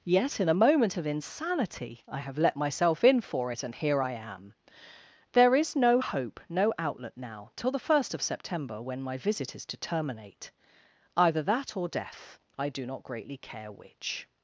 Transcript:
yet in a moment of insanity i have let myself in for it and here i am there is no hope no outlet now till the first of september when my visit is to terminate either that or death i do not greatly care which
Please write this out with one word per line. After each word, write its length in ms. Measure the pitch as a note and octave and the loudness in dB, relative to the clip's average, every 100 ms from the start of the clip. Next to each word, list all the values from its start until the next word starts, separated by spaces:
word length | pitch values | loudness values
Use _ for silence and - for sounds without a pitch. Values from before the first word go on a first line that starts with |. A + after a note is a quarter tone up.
yet 360 | - F3+ C4+ - | 4 2 2 0
in 100 | E3+ | 2
a 40 | |
moment 440 | E3+ A#3+ D#4 A3 F#3+ | 6 6 6 2 0
of 80 | |
insanity 960 | D3+ D3+ - - E4 F4 A3 - A#2+ A#2 - | -2 -4 -6 -10 -4 -2 -2 -6 -12 -12 -10
i 100 | C#3+ | -8
have 180 | C#3 C3+ | -6 2
let 180 | D#3+ | 2
myself 480 | C#3+ D3 - F3 D#3 | 2 -4 2 2 6
in 180 | - C4 | 6 6
for 300 | - C3+ B2 | 0 -4 -4
it 140 | A#2+ | -4
and 120 | B2 | -8
here 260 | - D3+ C#3+ | -4 0 2
i 120 | B2+ | 0
am 420 | A#2 A2 F#2+ G2 _ _ - - - - _ _ | -4 -10 -12 -14 _ _ -20 -20 -20 -20 _ _
there 220 | A#3+ B3 | 6 6
is 200 | C4+ D#4+ | 6 2
no 260 | C#4 A#3+ B3 | 2 4 4
hope 420 | - D3+ A#2+ - - | 2 -2 -4 -8 -6
no 240 | E3+ G#3+ - | 0 2 2
outlet 360 | E3 - B2 - | -4 -4 -10 -10
now 340 | B2 G#2+ G#2 | -10 -12 -14
till 160 | - B3 | -4 -2
the 80 | B3+ | -2
first 340 | - D4+ - | 2 2 2
of 80 | D3+ | -4
september 600 | - C3 - F3 C3 A2 | -4 -6 -4 -4 -4 -6
when 200 | A#2+ B2+ | -6 -6
my 160 | C3 C3 | -6 -2
visit 380 | G3 A3 B2+ | -2 -2 -6
is 100 | - - | -8 -12
to 100 | - | -12
terminate 760 | - E3 D3+ A2 G#2 _ - _ _ _ _ _ _ - | -4 -2 -2 -6 -12 _ -20 _ _ _ _ _ _ 4
either 260 | F3 D#3 | 4 4
that 340 | D3 B3 C4 G3 | 0 -2 -2 -6
or 120 | F3 | -4
death 500 | B2+ G2 - - - _ - | -4 -6 -14 -20 -20 _ -6
i 120 | C#3+ | -4
do 160 | C3+ | -4
not 180 | B2 C#3 | -6 -8
greatly 340 | - A#2 - C#3 | -8 -8 -8 -12
care 340 | - A2+ G#2+ | -10 -12 -12
which 560 | G2 F#2+ _ - - - _ | -14 -18 _ -8 -8 -12 _